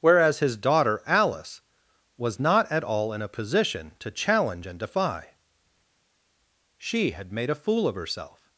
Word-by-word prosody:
Whereas 160 -2 +7
his 135 -6 0
daughter 135 -2 +3
Alice - - +1 0.6
was 120 -2 -4
not 195 +10 +4
at 160 +1 0
all 110 -2 -2
in 105 - -6
a 105 - -5
position 105 - -1
to - - -9
challenge 85 +1 0
and 90 -2 -13
defy. 190 0 -3 1.4
She 230 -4 -1
had 100 -1 -14
made 115 +5 -3
a 150 0 -2
fool 220 +7 +1
of - - -5
herself. - - -9
130 Hz, 155 wpm, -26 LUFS, 105-165 Hz, 1.4 s, Whereas